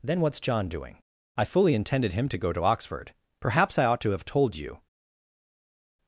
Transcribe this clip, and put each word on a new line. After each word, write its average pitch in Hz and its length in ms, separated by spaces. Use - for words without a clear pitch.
Then 160 160
what's 156 200
John 110 280
doing? 71 300
I 110 80
fully 175 300
intended 110 380
him 117 160
to 120 80
go 87 140
to 85 120
Oxford."" 90 500
Perhaps 160 360
I 147 60
ought 120 200
to 107 80
have 95 120
told 139 320
you. - 260